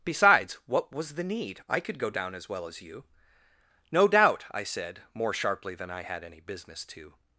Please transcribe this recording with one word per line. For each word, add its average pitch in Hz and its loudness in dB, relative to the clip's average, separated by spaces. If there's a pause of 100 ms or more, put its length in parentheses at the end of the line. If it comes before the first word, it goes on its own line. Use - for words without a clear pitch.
"Besides, 165 6 (120)
what - 0
was 143 -6
the 165 -6
need? 185 -6
I - 0
could 160 -8
go 120 -2
down 92 -6
as 90 -12
well 92 -6
as 82 -12
you." 82 -14 (880)
"No 185 6
doubt," 196 4
I 104 -6
said, 92 -8 (100)
more 110 -2
sharply 95 -2
than 90 -10
I 90 -10
had 85 -10
any 85 -16
business 85 -12
to. 76 -18 (220)